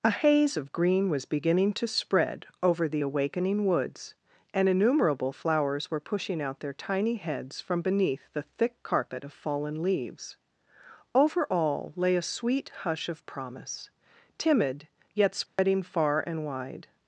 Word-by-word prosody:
A 225 - +6
haze 295 +5 +4
of 140 -1 -5
green 185 +3 +3
was 140 -4 -1
beginning 165 +7 +2
to 235 - -2
spread 220 -4 +1 0.2
over 170 -2 +3
the 150 -1 -1
awakening 180 +9 0
woods, 180 -3 -1 0.4
and 190 0 +4
innumerable 185 - +3
flowers 155 +1 0
were 155 - -1
pushing 180 0 -3
out 135 -1 -5
their 145 -2 -5
tiny 200 +10 -1
heads 150 -8 -6
from 175 -2 -2
beneath 190 -6 +1
the 150 -1 -4
thick 235 +1 -2
carpet 130 +2 -1
of 140 - -12
fallen 150 +1 -4
leaves. 190 +1 -3 0.8
Over 305 +3 +5
all 160 -5 0
lay 180 0 +3
a 175 - +1
sweet 245 +9 -1
hush 160 -2 -2
of 160 -2 -7
promise, 130 -2 -9 0.5
timid 155 - +2 0.3
yet 205 -2 +4
spreading 190 0 +1
far 155 -4 +1
and 160 -2 -4
wide. 130 -2 -7
170 Hz, 150 wpm, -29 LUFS, 145-195 Hz, 0.8 s, A